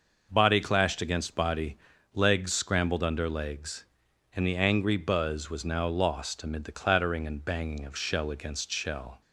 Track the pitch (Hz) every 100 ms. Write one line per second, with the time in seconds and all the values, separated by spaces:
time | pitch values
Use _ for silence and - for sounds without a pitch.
0 | _ _ _ 98 107 104 - 98 95 -
1 | 82 87 - - 82 80 78 71 _ _
2 | _ 95 101 98 92 - - 92 87 85
3 | 82 80 82 78 73 71 76 - - _
4 | _ _ _ - 92 90 98 104 101 101
5 | 85 90 78 78 73 76 82 82 85 85
6 | 92 - - - 78 78 78 - - 92
7 | 87 82 78 73 76 85 80 76 69 67
8 | - 82 76 73 76 67 - - 85 73
9 | 62 64 _